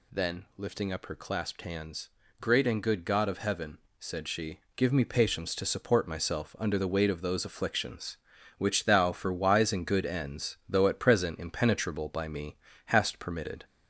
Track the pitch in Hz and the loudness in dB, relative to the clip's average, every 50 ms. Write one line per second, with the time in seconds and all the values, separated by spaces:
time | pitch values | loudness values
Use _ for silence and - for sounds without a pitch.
0 | _ _ - 98 92 87 85 92 98 _ _ - 98 101 - - 104 98 95 90 | _ _ -4 -2 -2 -2 -2 -6 -12 _ _ -8 -8 -8 -4 -4 -4 -4 -4 -6
1 | - - 82 - - - 98 90 85 - - - - 95 85 80 78 80 78 - | -6 -10 -12 -12 -6 -4 -4 -2 -2 -6 -10 -10 -10 -8 -8 -8 -10 -10 -10 -12
2 | - _ _ _ _ _ _ _ - 117 117 131 139 123 113 107 - 113 110 90 | -14 _ _ _ _ _ _ _ 2 4 4 4 4 2 0 0 0 0 0 0
3 | 85 - 101 104 107 101 92 - - 104 101 82 82 76 76 - _ _ _ _ | 0 0 2 2 2 0 -2 -2 -2 -4 -2 -2 -6 -10 -10 -16 _ _ _ _
4 | - - - 82 76 - - - 80 80 76 _ _ _ _ - 127 123 135 135 | -12 -8 -8 -8 -6 -6 -6 -6 -6 -8 -10 _ _ _ _ 0 0 2 4 2
5 | 117 - - 127 113 104 - - 85 - - - - - - - - - 120 117 | 2 2 4 4 4 4 2 -4 -6 -8 -8 -6 -4 -4 -4 -6 2 2 2 2
6 | - 87 80 78 - - 87 76 78 - - - 107 110 101 95 95 92 92 98 | 4 0 -4 -4 -2 -2 -2 -4 -4 -8 -8 -4 -2 0 2 2 0 2 2 4
7 | 104 101 95 85 90 90 92 92 - 95 - - 95 - - - - - - - | 4 4 2 0 -2 -2 -2 -2 -4 -8 -6 -4 -4 -4 -2 -4 -6 -6 -10 -12
8 | - - - _ _ _ - - - - _ _ 95 101 98 - - - 104 95 | -12 -14 -14 _ _ _ -20 -20 -20 -20 _ _ 0 0 0 2 4 6 6 6
9 | 90 90 87 - - 95 92 90 95 95 101 110 113 - 107 92 85 - 101 95 | 6 4 0 -2 -4 -4 -2 0 4 4 6 6 4 2 0 -2 0 0 0 0
10 | - 71 87 87 76 69 71 71 - - - _ _ - 95 95 95 98 - - | 0 -2 -4 -4 -6 -6 -8 -8 -10 -10 -12 _ _ 0 2 4 4 4 2 4
11 | - 127 117 95 90 85 78 - - 85 - - 123 117 104 - - 87 76 78 | 6 6 6 6 4 -4 -4 -6 -10 -10 -2 2 2 2 2 2 -2 -4 -4 -6
12 | 78 76 - 80 80 78 78 73 73 76 - _ _ - - - _ - - 110 | -6 -4 -4 -6 -6 -4 -6 -8 -8 -8 -12 _ _ -20 -20 -20 _ 4 4 4
13 | - - - _ - - 85 85 76 - - - - _ _ _ _ | 4 2 -6 _ -8 -6 -6 -6 -6 -8 -10 -12 -14 _ _ _ _